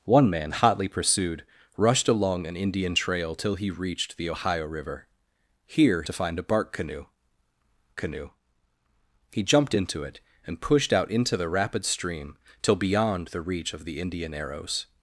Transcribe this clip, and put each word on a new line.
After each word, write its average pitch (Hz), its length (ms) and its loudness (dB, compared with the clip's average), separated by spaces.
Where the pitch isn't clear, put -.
One 123 240 8
man 78 220 -2
hotly 98 360 2
pursued, 87 560 0
rushed 117 300 4
along 95 400 2
an 85 80 -8
Indian 92 400 -2
trail 85 420 -2
till 101 200 -2
he 98 140 -4
reached 87 480 -6
the 85 120 -4
Ohio 82 360 -2
river. 73 420 -8
Here 101 420 4
to - 60 -4
find 85 260 -2
a 90 40 -6
bark 107 300 0
canoe 71 340 -6
canoe. 76 340 -8
He - 120 -4
jumped 143 320 4
into 87 300 -2
it 69 160 -12
and 85 140 -8
pushed - 320 2
out 92 180 2
into 117 260 2
the 87 120 -2
rapid 95 380 -2
stream 76 500 -6
till 107 140 4
beyond 95 520 0
the 90 120 -6
reach 85 340 -4
of 78 100 -14
the 78 160 -8
Indian 85 340 -4
arrows. 76 520 -6